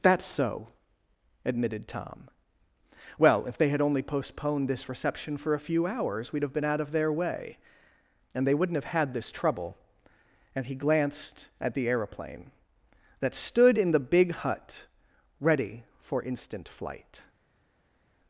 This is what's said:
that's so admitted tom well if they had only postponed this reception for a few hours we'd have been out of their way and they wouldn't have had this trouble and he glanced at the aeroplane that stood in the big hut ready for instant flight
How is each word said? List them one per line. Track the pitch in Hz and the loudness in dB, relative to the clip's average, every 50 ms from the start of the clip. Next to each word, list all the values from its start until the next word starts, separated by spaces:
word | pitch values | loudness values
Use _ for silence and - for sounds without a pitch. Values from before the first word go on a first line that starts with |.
that's | - 185 185 - - | 6 6 4 4 0
so | - - - 135 107 101 101 110 - _ _ _ _ _ _ _ _ _ _ _ _ _ _ _ | -6 -2 -2 -2 -2 -2 -6 -10 -14 _ _ _ _ _ _ _ _ _ _ _ _ _ _ _
admitted | 127 123 120 120 110 110 107 - | -2 -2 0 -2 -2 -2 -6 -8
tom | - - 104 - - - - 135 131 _ _ _ _ _ _ _ _ _ _ _ _ - - - - - - | -8 -10 -10 -10 -10 -14 -18 -20 -20 _ _ _ _ _ _ _ _ _ _ _ _ -20 -20 -20 -20 2 6
well | 156 151 117 101 - | 8 8 8 6 0
if | 123 123 | -4 0
they | - 160 143 | 2 2 2
had | 143 143 | 4 2
only | 147 147 143 135 | 2 2 2 0
postponed | 135 - 147 139 - - - - 147 147 147 143 139 | -2 -2 -4 -4 -4 -6 -10 -6 -4 -4 -2 -2 -2
this | 127 131 117 - - | -2 -4 -6 -6 -10
reception | 127 - - 143 139 - - - 147 | -10 -4 -4 -4 -4 -4 -8 -8 -8
for | 143 - 160 151 | -6 -2 -2 -2
a | 147 | -2
few | - - 165 165 165 | -2 -2 0 0 0
hours | 180 226 254 196 117 98 110 123 - - | -2 -4 -4 -4 -2 -2 -4 -6 -4 -4
we'd | 147 143 | -4 -4
have | 135 139 | -2 -2
been | 151 143 | -2 -2
out | 151 151 151 | 0 -2 -2
of | 151 139 | -2 -2
their | 151 156 156 156 151 | -2 0 0 0 0
way | 156 180 165 - - 90 87 - _ _ - _ _ _ _ _ _ _ _ _ _ _ _ - | 0 -2 -4 -4 -6 -8 -12 -14 _ _ -20 _ _ _ _ _ _ _ _ _ _ _ _ -4
and | 127 131 | 0 2
they | 135 143 | 2 4
wouldn't | 147 180 175 170 | 2 2 0 0
have | 147 - - - | -4 -4 -2 0
had | 165 151 135 123 | 0 0 0 -2
this | 123 - - | -6 -8 -8
trouble | - - - 160 123 92 87 87 - _ _ _ _ _ _ - _ _ _ _ _ _ _ _ _ | -8 0 0 0 0 0 -6 -8 -10 _ _ _ _ _ _ -20 _ _ _ _ _ _ _ _ _
and | 135 127 | -6 -6
he | 123 135 | -6 -8
glanced | 135 143 147 156 156 147 143 - - - - - - - - _ _ | -2 0 2 2 2 2 0 -4 -8 -12 -14 -14 -18 -20 -20 _ _
at | 123 123 - | -6 -4 -2
the | 135 123 | -2 0
aeroplane | 117 127 120 107 - - - 82 - - - - 135 _ _ _ _ _ _ _ _ _ _ _ _ _ _ | 0 0 0 -2 -6 -8 -12 -12 -12 -12 -16 -18 -20 _ _ _ _ _ _ _ _ _ _ _ _ _ _
that | - 127 - | -4 -4 -4
stood | - - - - 233 247 247 240 | -4 -8 0 6 8 8 8 8
in | 208 190 175 | 6 4 4
the | 156 147 | 4 2
big | 135 127 175 180 185 175 | 2 4 6 6 6 4
hut | 165 - - 135 104 - - - - - - _ _ _ _ _ _ _ _ _ _ _ | 2 -4 -2 -2 -4 -4 -6 -18 -18 -18 -18 _ _ _ _ _ _ _ _ _ _ _
ready | 135 160 156 139 117 101 110 120 113 _ _ _ | 2 2 2 2 0 -4 -6 -14 -18 _ _ _
for | _ - 143 127 - | _ -6 -4 -4 -4
instant | 131 127 120 - - - 95 82 | -4 -6 -6 -8 -10 -10 -12 -12
flight | - - - - 73 71 - - _ - - - _ _ _ _ _ _ _ _ _ _ _ _ _ _ _ _ _ _ _ _ | -14 -12 -10 -10 -10 -10 -12 -16 _ -20 -20 -20 _ _ _ _ _ _ _ _ _ _ _ _ _ _ _ _ _ _ _ _